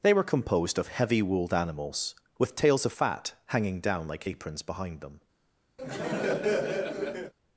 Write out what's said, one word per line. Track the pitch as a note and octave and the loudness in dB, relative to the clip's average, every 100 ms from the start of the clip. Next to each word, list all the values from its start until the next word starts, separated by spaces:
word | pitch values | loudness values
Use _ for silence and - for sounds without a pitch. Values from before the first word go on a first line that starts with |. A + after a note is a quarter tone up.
They | G3+ | 6
were | G3+ | 4
composed | F#3+ C#3 - F2+ E2+ - | 4 0 4 2 2 0
of | E2 | -2
heavy | - A#2 A#2 | 0 2 4
wooled | G2 F#2+ F2 | 4 2 2
animals | F2+ F2 D2 C#2+ - - - _ _ | 0 0 -4 -6 -6 -8 -10 _ _
with | - | 0
tails | - D3+ C3+ - | 4 4 6 2
of | |
fat | - C3 D#2 - - - | 0 -2 -2 -8 -14 -2
hanging | B2 G#2 F#2 | 0 0 -2
down | G#2 F2+ D#2+ | -2 -2 -4
like | D2+ G2 | -6 -6
aprons | D#2+ - D2+ | -8 -10 -10
behind | - E2 F#2 D#2 | -8 -6 -6 -8
them. | C#2+ D2 _ _ _ _ _ - C4 - G3+ - G3 F#3+ G3+ F#3+ G3+ G3 - G3 F#3+ F3+ - _ _ | -14 -16 _ _ _ _ _ -14 -10 -8 -6 -2 -2 0 0 0 0 -4 -4 -6 -6 -8 -12 _ _